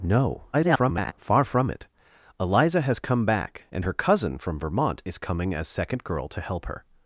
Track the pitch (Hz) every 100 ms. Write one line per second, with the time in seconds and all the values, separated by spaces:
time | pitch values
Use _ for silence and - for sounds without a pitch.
0 | 87 113 123 64 - 143 170 147 127 170
1 | 98 - - 113 135 123 127 - - _
2 | _ _ _ - 90 101 160 175 135 123
3 | - 123 113 107 - - _ 92 92 -
4 | - 202 95 65 - 78 78 92 147 73
5 | - - - 85 92 80 82 - 85 -
6 | - 80 67 - - 90 - - _ _